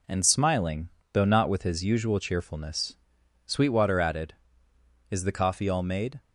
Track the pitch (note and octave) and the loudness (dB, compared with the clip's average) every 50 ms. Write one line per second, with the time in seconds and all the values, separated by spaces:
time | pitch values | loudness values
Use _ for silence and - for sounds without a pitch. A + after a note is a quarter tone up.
0 | _ - F#2+ F#2+ F#2 - - - C#3+ D#3+ D#3+ A#2+ F2 D#2+ D2+ D#2 E2+ - _ _ | _ -4 -2 0 2 2 2 4 2 2 2 2 0 -2 -4 -6 -8 -10 _ _
1 | _ _ - G#2 G2 G2+ G#2+ A2 F#2+ D2 G2 F2+ - G2 E2+ D#2+ F2+ G2+ A2+ A#2 | _ _ 0 2 4 6 4 4 4 2 -2 -2 -2 -2 -4 -2 0 0 0 0
2 | A2 A2+ G#2 F#2+ - - - F2 - - E2 D#2 D2+ D#2 - - - - - _ | 0 0 -2 -2 -2 -2 -4 -4 -4 -6 -10 -10 -10 -8 -6 -6 -6 -6 -8 _
3 | _ _ _ _ _ _ _ _ _ - - - C#3 C#3+ A#2 A2+ G#2+ G2+ F#2+ F2+ | _ _ _ _ _ _ _ _ _ -8 0 0 0 2 4 2 2 4 4 2
4 | E2+ E2 D#2+ D#2+ D#2+ - - _ _ _ _ _ _ _ _ _ _ _ _ _ | 2 0 0 -4 -8 -8 -12 _ _ _ _ _ _ _ _ _ _ _ _ _
5 | _ _ G#2 F#2 F2+ G2 - - F#2+ F#2 F#2 - G2+ G2 F#2 F#2 F2+ F#2 F#2 G2 | _ _ -6 -2 -2 -4 -2 0 0 0 0 0 -2 -2 0 0 -2 -2 -2 -4
6 | G#2+ C3 D3 C#3 _ _ | -4 -6 -8 -12 _ _